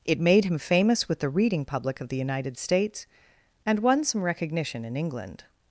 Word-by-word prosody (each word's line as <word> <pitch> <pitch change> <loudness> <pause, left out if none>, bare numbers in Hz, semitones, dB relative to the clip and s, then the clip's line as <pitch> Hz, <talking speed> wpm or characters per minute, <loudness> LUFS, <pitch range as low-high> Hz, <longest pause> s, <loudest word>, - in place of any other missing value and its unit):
It 160 -1 +1
made 180 +5 +6
him 175 -4 -1
famous 185 +10 +3
with 165 - -3
the 145 - -1
reading 185 - +1
public 135 0 -5
of 130 - -9
the 130 - -4
United 135 -1 -4
States, 190 +9 -1 0.6
and 215 -1 +2
won 260 +6 +4
some 225 -9 0
recognition 165 -8 -3
in 115 +3 -7
England. 150 -7 -7
165 Hz, 190 wpm, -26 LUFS, 135-195 Hz, 0.6 s, made